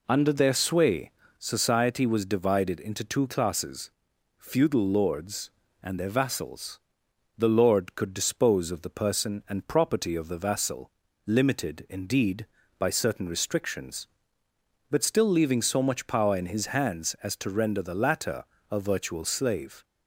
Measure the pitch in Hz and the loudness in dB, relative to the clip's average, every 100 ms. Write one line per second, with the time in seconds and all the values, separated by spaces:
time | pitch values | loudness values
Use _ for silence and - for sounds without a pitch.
0 | - 135 147 143 135 127 - 170 151 82 | 2 2 4 4 2 2 0 4 4 2
1 | - _ _ _ - 113 - 117 123 123 | -6 _ _ _ -6 -2 2 4 2 2
2 | 123 110 95 101 95 98 92 85 107 107 | 0 0 0 0 2 2 2 -4 -6 -8
3 | 107 135 135 - 110 - 73 67 - _ | -4 -2 -2 0 -2 -2 -8 -12 -16 _
4 | _ _ _ _ - 123 151 139 98 101 | _ _ _ _ -4 2 4 4 2 2
5 | 95 73 90 - - _ _ _ - 92 | 2 -2 -8 -12 -12 _ _ _ -8 -6
6 | 95 117 131 - 62 64 - - _ _ | -2 -2 -2 -4 -8 -10 -14 -16 _ _
7 | _ _ _ - 113 110 120 104 92 - | _ _ _ 0 4 6 6 6 2 -6
8 | 101 98 - - 123 98 85 87 - - | -6 -2 -6 2 4 4 0 -8 -10 -2
9 | 104 98 110 101 - 98 - 156 165 107 | -2 0 -4 -8 -6 -8 0 0 2 -2
10 | - 82 80 85 98 101 - 64 64 _ | -2 -4 -6 -4 -2 -2 -4 -6 -12 _
11 | _ _ - 113 135 - 80 76 - 95 | _ _ 0 2 2 0 -6 -8 -12 -10
12 | 92 135 104 98 107 _ _ _ 92 - | -2 2 2 -2 -10 _ _ _ -2 2
13 | 117 - 90 85 - 165 - - 65 - | 0 0 -6 -4 -2 -2 -4 -10 -10 -12
14 | - _ _ _ _ _ _ _ _ 147 | -14 _ _ _ _ _ _ _ _ -2
15 | - 214 220 170 151 123 - 135 131 127 | 2 2 4 4 4 2 2 0 0 -2
16 | - 120 104 95 90 107 - 135 135 82 | -2 2 2 2 -2 -4 -2 -2 -2 -2
17 | 82 - 104 - 107 98 110 101 87 90 | -8 -6 -8 -6 -4 0 0 0 -4 -2
18 | 127 156 - 64 - _ _ 104 98 95 | 0 0 -4 -8 -12 _ _ -4 0 -2
19 | - 82 80 - 131 92 67 - _ _ | -2 -6 -4 -2 0 -2 -6 -18 _ _